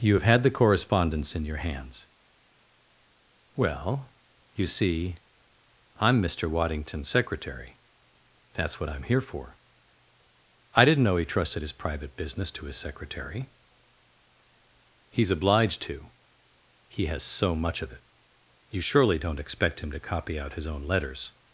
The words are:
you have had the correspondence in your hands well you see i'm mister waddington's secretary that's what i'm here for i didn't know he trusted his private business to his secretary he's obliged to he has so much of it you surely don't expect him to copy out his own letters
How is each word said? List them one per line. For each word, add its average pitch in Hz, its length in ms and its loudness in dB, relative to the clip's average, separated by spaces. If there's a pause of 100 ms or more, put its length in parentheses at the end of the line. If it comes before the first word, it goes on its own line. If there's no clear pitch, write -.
you 107 140 6
have 90 100 4
had 120 200 6
the 135 80 6
correspondence 87 840 2
in 80 80 -4
your 76 180 -6
hands 69 460 -8 (1500)
well 101 520 -2 (460)
you 95 100 0
see 87 520 -2 (800)
i'm 113 220 6
mister 85 260 -2
waddington's 80 640 -2
secretary 71 720 -4 (760)
that's - 260 -4
what 76 80 -4
i'm 71 160 -8
here 127 160 2
for 69 380 -10 (1160)
i 123 120 8
didn't 143 180 6
know 92 140 4
he 85 80 2
trusted 85 360 -2
his 76 120 -6
private 76 420 -8
business 82 360 -6
to - 140 -12
his 71 120 -8
secretary 76 720 -10 (1600)
he's 104 220 2
obliged 98 500 4
to 71 300 -10 (760)
he 92 200 -4
has 76 140 -4
so - 320 0
much 80 280 -2
of 65 100 -10
it - 100 -18 (680)
you 95 100 -6
surely 107 380 4
don't 78 240 -4
expect - 400 -2
him 76 100 -8
to 71 80 -8
copy 80 400 -6
out 71 140 -8
his 78 140 -8
own 73 160 -6
letters 76 500 -4 (200)